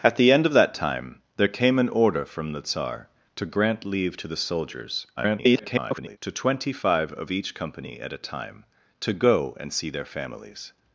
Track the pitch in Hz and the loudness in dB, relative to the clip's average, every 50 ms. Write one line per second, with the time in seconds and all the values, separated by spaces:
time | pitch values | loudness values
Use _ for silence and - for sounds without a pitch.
0 | - 117 113 - 123 123 131 151 160 160 147 123 95 - - - 85 73 65 62 | 4 4 6 8 8 8 8 8 4 6 6 6 6 6 2 -4 -4 -4 -4 -4
1 | 64 65 62 _ _ _ _ - 101 101 - - 120 127 131 131 123 120 - 113 | -8 -10 -16 _ _ _ _ 2 2 2 2 2 2 4 4 4 0 0 2 4
2 | 117 107 85 76 71 - - 82 78 78 73 73 71 - - 80 69 62 58 57 | 2 4 2 0 -6 -6 -8 -8 -6 -6 -6 -8 -8 -6 -6 -4 -4 -6 -6 -10
3 | 55 _ _ _ _ _ _ - 104 82 - 101 107 110 113 110 - 101 98 98 | -14 _ _ _ _ _ _ -8 -8 -4 0 2 2 2 0 -2 -6 -4 -2 0
4 | 92 90 80 - - 82 80 - - - 87 82 78 - - 60 57 55 - - | 0 -2 -2 -6 -10 -8 -6 -6 -4 -2 -2 -4 -4 -4 -8 -14 -12 -8 -10 -10
5 | - _ _ - - 104 107 104 - 123 123 - - - 123 123 - 107 - - | -10 _ _ -2 -2 -2 -2 2 4 4 4 4 2 -4 -4 -4 -2 -4 -6 -6
6 | - - 104 _ - 98 - - - 131 135 131 - 143 123 - - 98 85 80 | -8 -12 -14 _ -12 -10 -10 -2 0 0 0 0 -4 -6 -6 0 2 2 4 4
7 | 80 76 76 - 82 78 92 98 98 - - - 82 78 - - 69 - 58 58 | 2 -2 -6 -10 -6 -4 -4 -4 -4 -6 -8 -8 -8 -8 -8 -10 -12 -12 -12 -10
8 | 57 65 67 - - - - 67 57 50 50 - _ _ _ _ _ _ _ _ | -10 -10 -10 -10 -10 -10 -10 -10 -10 -12 -14 -20 _ _ _ _ _ _ _ _
9 | - 117 104 87 123 123 113 82 69 64 - - 71 73 - - 82 78 67 73 | -4 -4 0 4 4 6 6 4 2 -4 -8 -10 -10 -6 -6 -4 -6 -4 -6 -6
10 | 67 - - 73 67 64 58 53 53 - 101 - - - _ _ _ _ | -8 -8 -8 -8 -8 -8 -10 -14 -16 -16 -16 -18 -18 -18 _ _ _ _